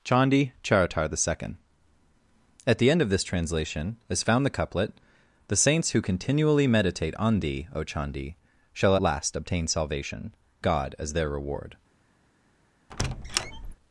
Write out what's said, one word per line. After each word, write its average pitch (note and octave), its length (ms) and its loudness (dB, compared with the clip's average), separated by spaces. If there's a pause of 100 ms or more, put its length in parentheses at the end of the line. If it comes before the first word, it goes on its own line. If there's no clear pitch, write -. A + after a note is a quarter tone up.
Chandi C3+ 480 4 (120)
Charitar E2+ 460 2
the D#2 80 -4
Second - 400 -4 (1080)
At A#2+ 140 2
the A#2+ 100 6
end E3 140 4
of G#2+ 60 0
this F#2+ 140 2
translation E2 760 -4 (120)
is - 140 -2
found B2+ 240 2
the - 100 -4
couplet: F2+ 420 -4 (480)
The G#2 80 0
saints D#3 360 2
who A#2 100 2
continually C#3+ 680 2
meditate F#2+ 500 2
on A2 240 2
thee, C#2+ 340 -4
O D#2 100 -2
Chandi, C#2 520 -6 (360)
Shall G3 280 4
last D#2+ 360 -2
obtain E2 300 -2
salvation C#2+ 680 -4 (280)
God C#2+ 380 -2
as D2+ 160 -8
their D#2+ 160 0
reward. C#2+ 480 -8 (2000)